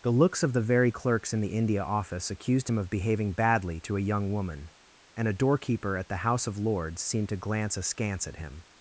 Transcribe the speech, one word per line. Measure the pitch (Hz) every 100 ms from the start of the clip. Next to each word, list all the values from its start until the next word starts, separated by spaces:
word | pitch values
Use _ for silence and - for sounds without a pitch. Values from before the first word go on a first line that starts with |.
The | 120
looks | 120 180 -
of | 151
the | 123
very | 110 123 123
clerks | - 127 113 -
in | 110
the | 104
India | 107 113 101
Office | 82 107 95 90 -
accused | 98 - 127 123
him | 110
of | 90
behaving | 104 107 107 104
badly | 90 113 113 92 82
to | - 101
a |
young | 98 104 98
woman, | 104 92 76 76 - - - -
and | - 113
a |
doorkeeper | 95 135 143 - 113 104 95
at | 92
the | 95
House | 113 123 -
of | 101
Lords | 107 101 80 82
seemed | - 113 104
to | 98
glance | 101 107 107 -
askance | - - 107 95 80
at | 71
him. | 78 71 - -